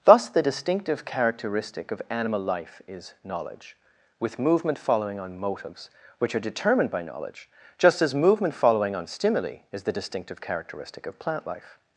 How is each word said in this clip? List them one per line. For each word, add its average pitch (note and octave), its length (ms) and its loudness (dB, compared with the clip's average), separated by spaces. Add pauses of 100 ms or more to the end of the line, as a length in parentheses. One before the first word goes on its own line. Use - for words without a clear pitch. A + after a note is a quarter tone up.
Thus A#3 260 10
the E3 120 2
distinctive D#3 640 -2
characteristic A2+ 880 -2
of G#2 180 -6
animal A2+ 320 -2
life F2+ 460 -6
is F#2 260 -14 (100)
knowledge, E2 520 -10 (440)
with A2+ 180 -4
movement D#3 400 2
following G#2 420 0
on F#2 200 -10
motives, F#2+ 500 -8 (300)
which A#2+ 160 -2
are A2+ 40 0
determined C3+ 520 0
by F2+ 100 -4
knowledge, D2+ 480 -12 (300)
just F3 240 6
as C3+ 100 0
movement F3+ 400 4
following G#2 420 4
on E2+ 120 -6
stimuli C3 500 -2 (140)
is G2 120 -8
the A2 80 -2
distinctive F#2 480 -8
characteristic - 680 -10
of - 100 -12
plant - 300 -8
life. F2 320 -12 (180)